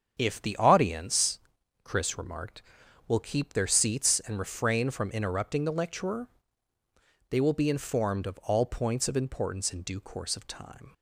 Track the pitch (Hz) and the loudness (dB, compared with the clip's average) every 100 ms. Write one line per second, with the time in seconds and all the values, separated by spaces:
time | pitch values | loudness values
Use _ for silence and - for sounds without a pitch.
0 | _ - 113 - 107 - 117 180 101 80 | _ -2 -2 -2 -6 4 8 8 6 0
1 | 98 - - - _ _ _ _ - 98 | -2 0 0 -2 _ _ _ _ -4 -2
2 | - - 87 82 85 - - - - - | -2 -6 -8 -10 -10 -14 -20 -20 -20 -20
3 | - 113 - 143 147 - 95 - 113 117 | -2 -2 0 -4 -2 -2 2 2 2 2
4 | - - - 104 95 - 117 113 131 - | 2 2 -2 -6 -6 0 2 2 0 -2
5 | 98 110 101 92 107 147 151 160 170 - | -4 -2 -2 -2 -2 -2 0 -2 -4 -4
6 | 185 226 240 _ _ _ _ _ _ _ | -6 -6 -8 _ _ _ _ _ _ _
7 | _ _ _ 127 143 151 151 143 - 123 | _ _ _ 2 2 4 2 0 0 0
8 | 107 98 95 92 - 107 127 - 117 123 | 2 0 -2 -6 0 2 2 0 0 0
9 | - 135 131 - 92 95 - 87 90 95 | 0 -2 -4 -4 -4 -2 -4 -6 -6 -8
10 | - - 90 - - - - - - _ | -8 -10 -6 -8 -8 -14 -14 -16 -20 _